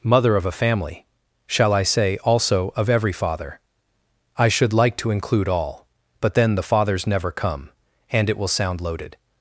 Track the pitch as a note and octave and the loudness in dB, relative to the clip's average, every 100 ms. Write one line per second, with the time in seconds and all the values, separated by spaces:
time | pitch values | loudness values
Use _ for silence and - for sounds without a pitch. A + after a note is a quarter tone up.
0 | A2 B2+ A#2+ G#2 F2+ - A#2 A2 D2+ - | 4 4 4 2 0 -2 -2 0 -4 -12
1 | _ _ _ _ - - A2 G2+ F#2+ - | _ _ _ _ -8 0 2 4 2 0
2 | G2 G2 - A#2 - G2 F#2 - G#2+ A#2+ | 0 0 0 0 2 0 0 -2 0 2
3 | G#2 F2+ F2+ D#2+ C#2+ - _ _ _ _ | 0 -2 -4 -4 -10 -14 _ _ _ _
4 | _ _ _ - A2+ - A#2+ A2 B2 - | _ _ _ 0 0 2 2 4 2 0
5 | A#2 G#2 - A2+ F#2 F2+ D2 - _ _ | -4 -4 0 0 0 -2 -4 -10 _ _
6 | _ _ A2 - A2+ G2 - A2 G#2 F#2 | _ _ 0 2 2 0 0 0 2 -2
7 | - G2 F2 - F#2+ D2 C#2 _ _ _ | -2 -2 -4 -4 -6 -6 -12 _ _ _
8 | _ A2+ G#2 G#2 F#2+ - F#2+ F2 E2+ E2 | _ -2 0 -2 -4 -2 -4 -4 -6 -8
9 | D#2 - _ _ | -12 -18 _ _